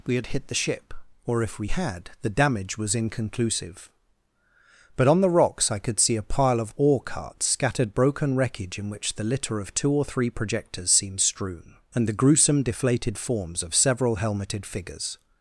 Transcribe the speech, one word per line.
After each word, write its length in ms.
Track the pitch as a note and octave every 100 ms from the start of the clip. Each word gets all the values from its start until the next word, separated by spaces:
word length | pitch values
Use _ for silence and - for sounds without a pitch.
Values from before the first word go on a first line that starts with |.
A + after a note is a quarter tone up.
We 100 | -
had 120 | B2 B2
hit 220 | - -
the 60 |
ship. 400 | A#2+ - B2+ _ - - - -
Or 160 | A#2
if 160 | A2+ -
we 100 | G#2
had, 440 | - E3+ F2 - -
the 80 | A2
damage 480 | G2+ C#3+ A2 F#2 -
was 180 | G#2+ A#2
inconclusive. 960 | A2+ - G#2+ - A2+ - F2+ F2 - _ _ _ _ _ _ _ _ _ _ -
But 120 | B2+
on 120 | E3+
the 100 | F#3+
rocks 400 | E3+ C3+ - -
I 80 | G#2
could 220 | - G#2+
see 160 | - A2
a 60 |
pile 380 | - - C3+ A#2+
of 140 | G#2+ -
ore 260 | C#3+ C3+
carts 440 | - - D2+ - -
scattered 480 | - B2+ - A#2
broken 420 | C3 C3 C#3+ D3 C3
wreckage, 420 | B2 - F#2 -
in 120 | G2+
which 240 | G#2 -
the 100 | -
litter 360 | G#2+ C3+ - G#2+
of 140 | F#2+
two 180 | - C#3+
or 120 | D3
three 260 | C#3 - A#2+
projectors 600 | - G#2 A2 - - F2
seemed 300 | - G2 F#2+
strewn. 560 | - - G2 E2 - - _
And 140 | B2+ A2+
the 120 | G#2+
gruesome 420 | C3 D#3+ - D3
deflated 560 | B2 - C3 A#2+ - G2+
forms 440 | - A2+ E2+ E2+
of 120 | E2+
several 420 | - C#3 A#2+ B2 A2
helmeted 500 | A2+ G2+ G2 G#2 -
figures. 520 | G#2+ F2 D#2 - - _ _